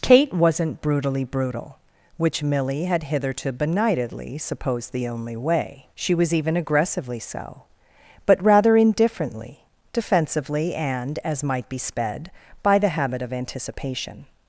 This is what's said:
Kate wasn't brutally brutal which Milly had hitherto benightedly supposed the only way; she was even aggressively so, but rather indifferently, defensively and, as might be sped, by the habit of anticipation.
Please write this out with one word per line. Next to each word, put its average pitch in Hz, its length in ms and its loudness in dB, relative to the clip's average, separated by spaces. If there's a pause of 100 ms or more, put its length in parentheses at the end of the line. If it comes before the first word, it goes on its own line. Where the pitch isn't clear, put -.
Kate 277 320 6
wasn't 165 480 0
brutally 135 440 0
brutal 131 520 -6 (440)
which 160 220 0
Milly 143 420 -2
had 180 160 0
hitherto 139 500 -4
benightedly 135 880 -2
supposed 127 560 -6
the 127 140 -2
only 117 280 -6
way; 123 600 -4
she - 180 -2
was 165 200 2
even 160 200 0
aggressively 147 640 -2
so, - 440 -12 (640)
but - 180 6
rather 208 320 8
indifferently, 220 840 2 (320)
defensively 156 800 0
and, 135 500 -4
as 156 180 -2
might 135 280 -4
be 127 80 -6
sped, 120 520 -4 (320)
by 202 160 4
the 196 120 4
habit 131 320 -2
of 120 100 -6
anticipation. 127 960 -8 (220)